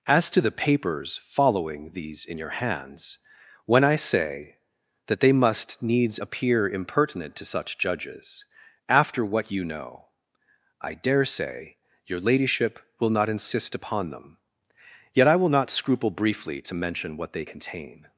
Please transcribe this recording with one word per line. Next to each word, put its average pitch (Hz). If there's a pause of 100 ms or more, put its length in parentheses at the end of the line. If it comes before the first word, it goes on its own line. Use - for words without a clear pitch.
As 151
to 185
the 110
papers 85
following 80
these 78
in 82
your 78
hands, 71 (460)
when 123
I 147
say, 76 (520)
that 107
they 135
must 123
needs 117
appear 113
impertinent 95
to -
such -
judges, - (440)
after 131
what 104
you 95
know, 71 (760)
I 76
dare 135
say, 65 (300)
your 87
ladyship 123 (220)
will 113
not 107
insist 107
upon 101
them: - (800)
yet 131
I 160
will 185
not 139
scruple 123
briefly 87
to -
mention 85
what 82
they 80
contain. 73 (100)